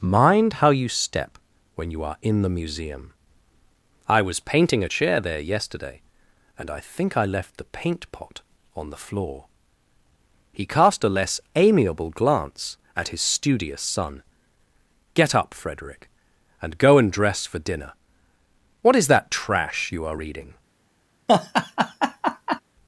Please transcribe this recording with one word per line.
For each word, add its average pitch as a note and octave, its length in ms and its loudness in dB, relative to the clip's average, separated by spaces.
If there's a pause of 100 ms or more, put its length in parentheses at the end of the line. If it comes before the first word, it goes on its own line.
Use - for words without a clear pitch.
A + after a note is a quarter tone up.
Mind D#3+ 500 4
how D3 180 4
you C3 180 0
step - 480 -6 (380)
when E2 160 -8
you D#2+ 100 -8
are D2+ 220 -6
in G#2+ 180 2
the F#2+ 80 0
museum. D#2 600 -6 (960)
I G#2+ 160 4
was F#2 160 -4
painting D3 440 2
a E2+ 60 -4
chair D#3 320 -2
there E2+ 220 -6
yesterday D2+ 580 -8 (580)
and D2+ 140 -12
I D2 80 -10
think - 380 -4
I A2 80 2
left F#2+ 320 -4
the - 80 -14
paint - 480 -6
pot - 280 -18 (360)
on D#2 140 -10
the D2 140 -16
floor." D#2+ 420 -8 (1040)
He G2+ 120 -6
cast F3 380 2
a A2 60 2
less F#2+ 300 -2 (180)
amiable G#2 540 4
glance G#2+ 680 -2 (200)
at - 120 -4
his E2+ 120 -10
studious F2+ 600 -2
son. D2 420 -6 (920)
"Get D#3 200 2
up, - 180 0
Frederick, - 560 -12 (540)
and D#2+ 160 -8
go C#3 180 8
and A2 140 6
dress G2+ 340 0
for - 140 -10
dinner. D2+ 340 -8 (920)
What A#3+ 120 6
is F3+ 140 2
that B2+ 220 4
trash - 600 -2
you E2 140 -6
are D#2 120 -6
reading?" D2+ 420 -12 (2250)